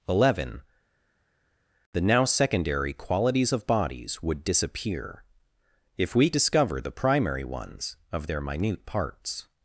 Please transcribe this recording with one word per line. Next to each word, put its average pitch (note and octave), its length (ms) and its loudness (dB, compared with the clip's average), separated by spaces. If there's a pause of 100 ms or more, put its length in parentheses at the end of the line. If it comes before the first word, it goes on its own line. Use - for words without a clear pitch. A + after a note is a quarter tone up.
Eleven, F#2 540 2 (1300)
The F2 80 0
now A2+ 240 4
secondary D#2 680 0
Qualities B2 580 0
of A#2+ 160 -2
Bodies C2 560 -2
would D#2 220 -2
disappear, E2+ 800 -4 (760)
if F2+ 160 -2
we C#3+ 160 6
discover C3+ 500 2
the C2+ 100 -6
primary G2 540 0
ones B1+ 520 -10 (140)
of D#2 140 -4
their D2+ 160 2
minute D2 460 -2
Parts. - 600 -6 (180)